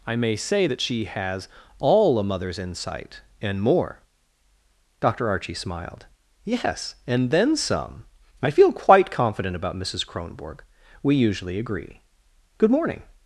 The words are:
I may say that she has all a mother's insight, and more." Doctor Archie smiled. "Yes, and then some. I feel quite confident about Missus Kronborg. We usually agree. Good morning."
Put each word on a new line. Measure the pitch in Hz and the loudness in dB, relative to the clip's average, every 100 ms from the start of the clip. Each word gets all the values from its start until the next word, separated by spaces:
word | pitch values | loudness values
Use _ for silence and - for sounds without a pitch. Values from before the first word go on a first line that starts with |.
I | - | -4
may | 117 117 | -2 0
say | 107 - 202 | -2 -2 0
that | 175 123 | 0 0
she | - 120 104 | -4 -4 -4
has | 107 95 95 - - - - | -6 -4 -6 -10 -20 -20 -4
all | 139 202 196 117 | 2 4 4 2
a | |
mother's | 101 95 92 87 | 0 -4 -4 -8
insight, | 90 87 - 78 - - - _ | -8 -8 -10 -10 -12 -20 -20 _
and | 104 98 | -6 0
more." | 110 170 95 - _ _ _ _ _ _ _ _ _ _ | 2 2 0 -10 _ _ _ _ _ _ _ _ _ _
Doctor | 127 - 117 | -2 0 -2
Archie | 95 - 82 | -2 -4 -10
smiled. | 95 87 - - - _ _ _ | -8 -8 -10 -14 -20 _ _ _
"Yes, | - 240 - - - - | -6 -2 -2 -4 -12 -12
and | - 123 127 | -2 0 2
then | 156 254 311 | 2 2 0
some. | - 87 58 65 - _ _ _ | 0 -2 -4 -14 -20 _ _ _
I | 143 | 0
feel | 226 381 | 6 6
quite | - - 196 185 | 6 6 8 6
confident | - 117 104 95 90 | 0 0 0 -6 -4
about | 90 92 | -6 -6
Missus | 87 - | -6 -6
Kronborg. | - 92 85 - 76 - - _ _ - | -8 -10 -10 -12 -14 -16 -20 _ _ -4
We | 139 143 | 0 4
usually | 113 95 90 92 | 4 2 -6 -6
agree. | 120 92 - - _ _ _ _ _ _ | -6 -8 -8 -20 _ _ _ _ _ _
Good | 214 | 4
morning." | 277 311 - - _ | 4 0 -6 -14 _